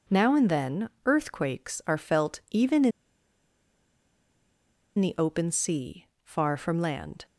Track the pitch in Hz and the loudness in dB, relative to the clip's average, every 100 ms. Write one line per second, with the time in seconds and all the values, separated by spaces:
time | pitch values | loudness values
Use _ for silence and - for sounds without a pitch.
0 | _ 190 226 294 226 151 131 156 226 _ | _ 2 4 4 4 2 -2 -4 -6 _
1 | 254 302 - - 139 127 - - - 156 | 0 0 0 -4 -4 -4 -10 -10 -4 -4
2 | - 160 151 - _ 214 262 302 262 - | 0 0 0 -6 _ 0 2 4 2 0
3 | _ _ _ _ _ _ _ _ _ _ | _ _ _ _ _ _ _ _ _ _
4 | _ _ _ _ _ _ _ _ _ 208 | _ _ _ _ _ _ _ _ _ 0
5 | 190 - 160 170 170 - - 156 127 185 | 0 0 -2 0 -2 -4 -4 -4 -6 -14
6 | _ _ _ - 151 147 - 165 170 139 | _ _ _ -2 -2 -2 -4 -2 -2 -6
7 | 76 - - | -10 -16 -20